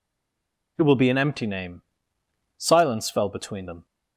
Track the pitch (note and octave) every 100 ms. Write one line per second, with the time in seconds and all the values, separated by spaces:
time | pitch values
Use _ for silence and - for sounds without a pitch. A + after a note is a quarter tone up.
0 | _ _ _ _ _ _ _ - D3+ B2+
1 | B2+ C3 C#3+ - A2+ F#2+ F2+ F2 _ _
2 | _ _ _ _ _ _ - E3 D#3+ A2
3 | - - G2+ F#2+ - G#2 F2+ F2 _ _
4 | _